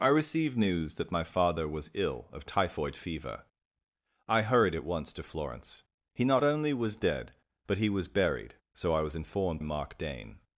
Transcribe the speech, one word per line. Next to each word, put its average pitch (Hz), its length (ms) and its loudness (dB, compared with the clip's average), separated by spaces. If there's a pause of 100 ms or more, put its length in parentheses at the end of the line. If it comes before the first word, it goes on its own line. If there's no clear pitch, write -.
I - 60 4
received 151 500 2
news 87 380 2
that - 160 -4
my 85 120 0
father 82 440 2
was 76 260 -6
ill 73 380 0
of 78 140 -12
typhoid 80 500 0
fever. 71 480 -8 (840)
I 113 100 4
hurried 107 340 4
at 76 120 -4
once 82 260 -4
to 80 100 -8
Florence. 69 600 -8 (320)
He 123 100 0
not 131 180 4
only 151 300 2
was 113 240 0
dead, 69 360 0 (340)
but 98 100 0
he 107 140 2
was 95 180 0
buried, 71 460 0 (180)
so 85 220 0
I 78 80 2
was 78 120 -4
informed 82 460 -2
Mark 76 380 -6
Dane." 57 400 -8 (200)